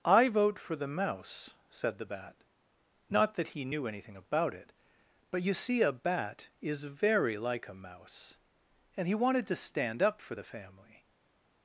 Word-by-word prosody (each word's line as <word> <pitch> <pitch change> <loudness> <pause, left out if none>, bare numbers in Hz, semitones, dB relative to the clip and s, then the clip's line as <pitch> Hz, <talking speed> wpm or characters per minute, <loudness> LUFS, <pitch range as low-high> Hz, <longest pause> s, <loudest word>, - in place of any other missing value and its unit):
"I 225 +9 +9
vote 210 -2 +4
for 165 - -5
the 145 -2 -4
Mouse," 185 +8 -3 0.2
said - - -3
the - - -7
Bat; - - -11 0.6
not 215 0 +4
that 170 -5 -2
he 135 -3 -6
knew 145 -2 -2
anything 105 -2 -9
about 95 - 0
it, - - -17 0.6
but 180 -1 -1
you 195 +2 +2
see 240 +5 +4
a - - +5
Bat 175 +8 -3
is 150 -2 -3
very 145 - +3
like 120 +2 -3
a 100 - -12
Mouse, 90 -2 -12 0.6
and 185 - -2
he 190 - +2
wanted 250 +1 +3
to 185 - 0
stand 120 -6 0
up 210 0 +3
for - - -9
the - - -11
family. 100 0 -16
155 Hz, 175 wpm, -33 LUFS, -, 0.6 s, I